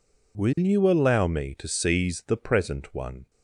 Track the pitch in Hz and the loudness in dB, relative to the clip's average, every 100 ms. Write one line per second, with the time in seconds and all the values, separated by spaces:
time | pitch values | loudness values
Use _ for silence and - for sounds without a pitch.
0 | _ _ _ 104 107 147 185 202 190 175 | _ _ _ -4 -2 0 2 4 4 4
1 | 131 117 87 80 69 67 78 - 87 87 | 4 4 2 0 -6 -10 -8 -4 0 2
2 | 90 82 - 117 - 113 82 71 69 67 | 0 -4 -4 -6 0 -2 0 -8 -8 -10
3 | 64 64 65 _ | -10 -12 -20 _